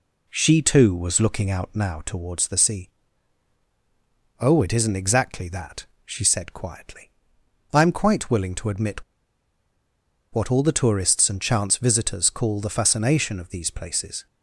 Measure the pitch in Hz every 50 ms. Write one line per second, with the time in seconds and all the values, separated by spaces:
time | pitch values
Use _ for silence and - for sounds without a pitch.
0 | _ _ _ _ _ _ - - - - 160 160 143 - - 143 127 104 90 87
1 | 87 87 - - 110 110 - - 104 98 98 92 92 - - 104 104 95 80 78
2 | - - - 90 85 90 90 87 - - 95 90 - - 110 95 90 _ _ _
3 | _ _ _ _ _ _ _ _ _ _ _ _ _ _ _ _ _ _ _ _
4 | _ _ _ _ _ _ _ _ 117 131 165 160 104 87 110 117 110 110 98 95
5 | 92 95 107 127 127 - - - 92 85 87 92 80 71 - - - _ _ _
6 | _ - - - 101 - - - 85 - _ - - 90 73 - - - - -
7 | - _ _ _ _ _ _ _ _ _ _ _ _ _ - 147 160 175 156 -
8 | - 208 214 - - - 123 104 92 90 90 - - 110 101 95 110 104 95 -
9 | - _ _ _ _ _ _ _ _ _ _ _ _ _ _ _ _ _ _ _
10 | _ _ _ _ _ _ - 113 104 - 127 131 143 160 - - - 120 104 98
11 | 90 - - - - - 101 92 - - 123 104 104 98 - - 123 123 110 120
12 | - - - 92 - - - - 123 110 104 104 101 104 - - 107 - - 110
13 | 107 127 156 151 - - 107 92 87 - - 90 82 - - - 85 85 - -
14 | - 98 - - - _ _ _